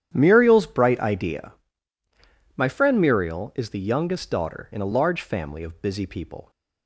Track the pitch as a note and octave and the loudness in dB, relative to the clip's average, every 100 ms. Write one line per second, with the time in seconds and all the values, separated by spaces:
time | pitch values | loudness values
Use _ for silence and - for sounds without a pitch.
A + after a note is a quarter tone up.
0 | _ - D#3 A3+ A#3+ A3+ F3 - B2 B2 | _ 2 6 6 8 4 4 2 2 2
1 | A2 G2+ F#2+ D2 - _ _ _ _ _ | -2 -2 -4 -6 -12 _ _ _ _ _
2 | _ _ _ _ _ - C3 - C#4 A#3+ | _ _ _ _ _ -4 -4 2 2 4
3 | D#3+ A2 E2+ E2 G2+ - A2+ G#2 F#2+ B2+ | 2 2 0 -6 -8 -8 -6 -6 -4 -2
4 | E3+ F3+ - G2 D#2+ - - G2+ G2 A#2 | -2 -6 -6 -4 -4 -8 -12 -6 -2 0
5 | E3 F3 - G2+ D2+ D#2 E2 E2 G#2 F#2+ | 0 -2 -6 -8 -6 -10 -12 -6 -6 -6
6 | F#2+ - D#2+ - - _ _ _ | -8 -10 -12 -14 -18 _ _ _